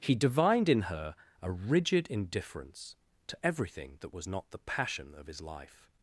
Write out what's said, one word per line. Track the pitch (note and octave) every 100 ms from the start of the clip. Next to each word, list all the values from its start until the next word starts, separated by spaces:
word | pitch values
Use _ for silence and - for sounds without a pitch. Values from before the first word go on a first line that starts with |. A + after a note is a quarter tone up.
He | -
divined | A#2 C#3 C3 F3 A#3 F#3
in | A#2+
her | F2+ D#2+ D#2 - - _
a | F#2
rigid | F2+ G2+ E3 E3+ F3+ E3+
indifference | G#2+ F#2 - - D2+ C2+ - - - _ _ -
to | -
everything | E3+ D#3+ G2 - C2+ C#2
that | -
was | F2+ F#2+
not | F#2+ -
the | -
passion | - - B2+ - C2+
of | D2 D2
his | D#2
life. | D#2+ D2+ C#2 - _ _